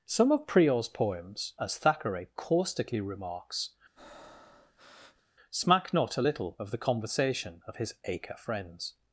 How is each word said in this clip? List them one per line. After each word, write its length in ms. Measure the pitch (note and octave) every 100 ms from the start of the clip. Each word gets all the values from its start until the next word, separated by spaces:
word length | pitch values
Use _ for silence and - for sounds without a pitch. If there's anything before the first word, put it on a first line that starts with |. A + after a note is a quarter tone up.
Some 260 | - - B3+
of 160 | D4 -
Prior's 420 | F#3 D#3 A#2+ A2+
poems, 640 | - A2 F2+ F2 G#2 - -
as 180 | G2+ -
Thackeray 520 | D3+ D3+ A2 F2+ F2+
caustically 680 | - - E3+ F#3 - - A2+
remarks, 720 | G2 G2 F2+ F2+ - - - _ _ _ - - - - - - _ _ - - - _ _ _ _
smack 420 | - - F#3 -
not 240 | F3 C3 -
a 60 |
little 380 | B2+ D3 F2+ -
of 120 | G2+
the 80 | A#2
conversation 840 | - A#2 G#2+ - C3+ B2+ - E2+ -
of 80 | -
his 180 | A2+ - -
Acre 300 | F2+ - -
friends. 580 | - G#2+ F2 E2+ - _ _